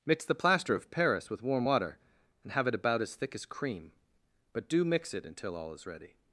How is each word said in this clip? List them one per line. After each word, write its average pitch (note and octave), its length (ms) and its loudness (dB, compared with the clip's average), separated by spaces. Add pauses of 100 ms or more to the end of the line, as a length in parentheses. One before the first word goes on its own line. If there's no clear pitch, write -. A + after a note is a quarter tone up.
Mix D#3+ 200 2
the - 80 2
plaster F3 400 4
of - 160 -2
paris C#3 400 0
with A2 140 -6
warm B2+ 220 2
water, A#2 360 2 (440)
and G#2 100 -12
have C3 160 2
it A#2 60 2
about A#2 260 2
as - 160 -4
thick - 180 -6
as G#2 100 -8
cream, F2+ 480 -6 (600)
but A2+ 160 -6
do E3+ 160 4
mix E3 280 0
it G2 120 -6
until F2 320 -8
all D#2+ 160 -8
is D2+ 140 -14
ready. E2 280 -12 (180)